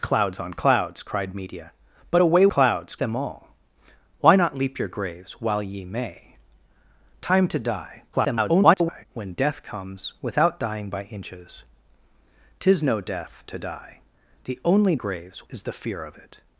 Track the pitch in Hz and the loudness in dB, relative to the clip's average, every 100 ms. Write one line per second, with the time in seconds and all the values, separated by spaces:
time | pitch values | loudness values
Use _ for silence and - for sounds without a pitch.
0 | - 123 98 92 90 - 139 120 87 - | 0 0 0 -2 -8 0 2 4 0 -8
1 | - 101 95 98 92 90 80 _ _ _ | -6 -4 -4 -8 -10 -12 -14 _ _ _
2 | - 175 170 175 196 156 127 92 85 - | -2 2 4 6 6 6 2 2 -6 -6
3 | 117 117 135 - - _ _ _ - _ | -4 -2 -4 -8 -20 _ _ _ -20 _
4 | _ _ 147 190 175 139 135 - 101 - | _ _ 6 6 4 0 -4 -2 -6 -4
5 | 95 85 92 - 110 104 101 98 90 110 | -6 -8 -16 -4 -2 0 -2 -6 -6 -6
6 | 113 - - - _ _ _ _ _ _ | -6 -10 -20 -20 _ _ _ _ _ _
7 | _ _ - 190 185 147 113 98 - - | _ _ 2 2 4 0 -2 -4 -8 -18
8 | _ - 113 117 104 180 165 185 165 - | _ 0 0 0 2 6 6 6 2 -4
9 | - 120 101 90 143 - - 104 95 98 | -14 -10 -8 -2 -2 -2 -10 -10 -8 -8
10 | - - 123 143 170 - 117 107 101 98 | -10 -6 -4 2 2 0 -4 -4 -4 -6
11 | 101 104 - 92 90 - - _ _ _ | -8 -10 -12 -14 -16 -20 -20 _ _ _
12 | _ _ _ _ - _ 185 185 147 110 | _ _ _ _ -20 _ 2 4 2 0
13 | 95 92 82 - - 95 95 78 - - | -2 -8 -8 -16 -14 -10 -8 -10 -14 -20
14 | _ _ _ _ - 127 170 202 202 147 | _ _ _ _ -10 -4 2 4 4 2
15 | 104 90 87 - - 101 - - 117 90 | -2 -6 -10 -18 -12 -8 -8 -6 -6 -6
16 | 78 - - - _ | -8 -14 -20 -20 _